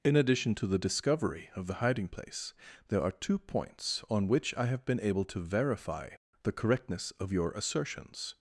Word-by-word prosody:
"In 145 0 +6
addition 130 -5 +5
to - - -2
the 95 -1 +2
discovery 140 - +1
of 95 -2 -6
the 95 - -3
hiding 120 -4 +2
place, - - -8 0.3
there - - +2
are 90 - +1
two 200 - 0
points 195 - -2
on 105 -3 +2
which 140 - +3
I 120 - +2
have 130 +1 -1
been 125 -2 +1
able 100 -2 +1
to 95 - -6
verify 85 -2 -1 0.3
the - - +1
correctness 120 -6 0
of 95 +1 -4
your 85 -3 +2
assertions. - - -3
110 Hz, 180 wpm, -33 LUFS, 95-130 Hz, 0.3 s, In